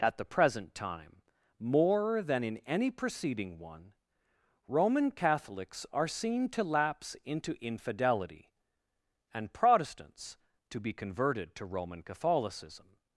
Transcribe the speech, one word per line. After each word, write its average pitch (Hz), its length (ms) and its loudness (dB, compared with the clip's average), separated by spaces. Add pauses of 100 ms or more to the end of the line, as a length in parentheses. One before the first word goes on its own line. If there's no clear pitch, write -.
At 110 160 2
the 104 80 -4
present 117 480 2
time, 82 480 -8 (380)
more 196 640 2
than 135 200 0
in 110 220 -2
any 202 240 0
preceding 107 680 -4
one, 82 340 -16 (720)
Roman 240 440 4
Catholics 143 800 -2
are 151 140 2
seen 233 420 -2
to 226 140 -2
lapse 151 600 0
into 151 300 -4 (100)
infidelity, 110 880 -2 (800)
and 107 220 -6
Protestants - 840 2 (340)
to - 80 -6
be 110 140 -4
converted 104 640 -2
to - 80 -10
Roman 90 400 -6
Catholicism. 107 960 -4 (180)